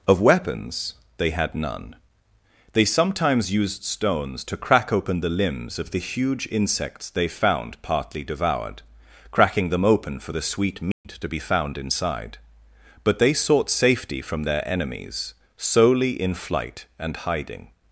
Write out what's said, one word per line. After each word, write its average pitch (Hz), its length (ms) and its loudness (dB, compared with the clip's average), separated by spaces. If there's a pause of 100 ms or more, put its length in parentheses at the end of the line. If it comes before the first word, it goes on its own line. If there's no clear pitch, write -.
Of 98 120 6
weapons, 87 760 0 (220)
they 85 120 0
had 78 240 -2
none. 55 420 -8 (760)
They 110 120 6
sometimes 143 640 0
used 101 320 -2
stones 73 640 -2
to 95 120 -6
crack - 340 2
open 95 280 0
the 82 100 -2
limbs 82 480 -2
of 82 140 -6
the 95 80 -2
huge 127 480 -4
insects - 640 -2
they 87 180 0
found 71 540 0
partly 76 420 0
devoured, 69 580 -2 (480)
cracking 95 400 6
them 90 160 2
open 98 340 4
for - 140 -10
the 80 100 -2
sweet 98 400 -2
meat - 380 -6
to - 80 -6
be 76 120 -4
found 73 380 -2
inside, 67 600 -6 (680)
but 107 140 2
they 135 160 6
sought - 360 2
safety 120 520 0
from 78 220 -4
their 73 240 -2
enemies 62 680 -6 (220)
solely 127 640 4
in 92 160 0
flight 64 500 -6 (140)
and 78 160 -4
hiding. 64 540 -6 (220)